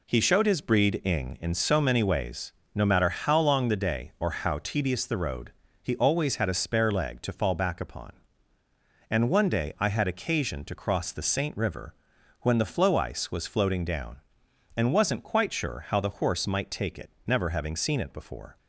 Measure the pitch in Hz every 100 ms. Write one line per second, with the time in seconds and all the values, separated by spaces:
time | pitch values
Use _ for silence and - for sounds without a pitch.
0 | _ 120 - 190 214 165 - 110 104 101
1 | 98 82 64 64 85 85 - 151 143 123
2 | 101 78 58 58 - _ _ 101 104 92
3 | 90 - - 156 156 139 123 104 95 67
4 | 62 _ 85 - 90 76 - 147 135 123
5 | - 104 78 64 60 _ _ _ - 120
6 | 127 170 147 - 95 92 - 113 110 101
7 | 69 60 - - 98 87 92 85 87 -
8 | 55 - _ _ _ _ _ _ _ _
9 | _ 113 120 185 202 104 76 - 104 107
10 | 95 90 - 160 131 73 76 - - 90
11 | - - - - 147 - 110 71 - _
12 | _ _ _ _ 123 117 107 - 196 135
13 | 62 - - 85 - 113 98 92 85 78
14 | 58 65 _ _ _ _ _ - 117 170
15 | 214 156 - - 220 - 69 60 - 104
16 | 101 - 143 87 - 98 - - 98 -
17 | - _ - 123 85 82 76 82 - 147
18 | 71 - - 58 53 -